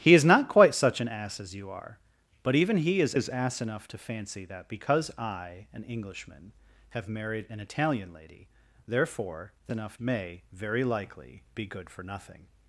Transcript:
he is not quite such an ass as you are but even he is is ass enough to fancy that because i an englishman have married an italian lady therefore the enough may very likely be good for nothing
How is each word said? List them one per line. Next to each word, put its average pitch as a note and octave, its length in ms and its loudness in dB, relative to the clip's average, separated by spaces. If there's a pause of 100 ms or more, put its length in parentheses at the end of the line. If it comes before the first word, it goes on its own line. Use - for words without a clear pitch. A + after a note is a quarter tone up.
he E3 140 10
is D3+ 100 8
not G#3+ 240 6
quite G3 240 10
such - 260 2
an A#2 80 -4
ass G#2+ 320 -8
as F#2+ 140 -12
you G2 160 -12
are - 300 -14 (420)
but C3 140 0
even F#3 220 4
he F3+ 240 2
is C#3 140 0
is C3 120 0
ass B2+ 340 -4
enough A2 280 -8
to - 80 -14
fancy G#2 480 -10
that F2+ 240 -16
because D3 500 0
i F#2 540 -10
an A#2 100 -14
englishman G2 720 -12 (380)
have G#2+ 180 -8
married A2 400 -6
an A2 100 -12
italian G#2 540 -4
lady D#2+ 340 -20 (400)
therefore G2+ 640 -4 (160)
the B2 60 -8
enough A2 300 -10
may G2 500 -6
very G#2+ 320 -4
likely G2 600 -6 (120)
be A2 100 -6
good F#2+ 240 -14
for - 140 -18
nothing F#2 440 -14 (220)